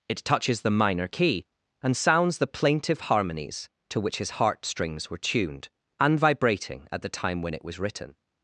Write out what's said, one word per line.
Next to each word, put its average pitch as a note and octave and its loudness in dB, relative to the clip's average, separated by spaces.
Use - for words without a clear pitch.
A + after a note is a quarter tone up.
It - -6
touches B2+ 0
the A2 2
minor G2+ 2
key A#2+ -2
and C3 0
sounds E3+ 4
the - 0
plaintive D3+ 0
harmonies E2+ -2
to A2+ -2
which G#2 -2
his G2+ -6
heart - 0
strings D#2 -6
were F2 -8
tuned D#2 -2
and D3+ 4
vibrating A#2+ 0
at F2+ -6
the G2+ -6
time F2+ -2
when E2 -4
it - -10
was E2+ -10
written. F2+ -6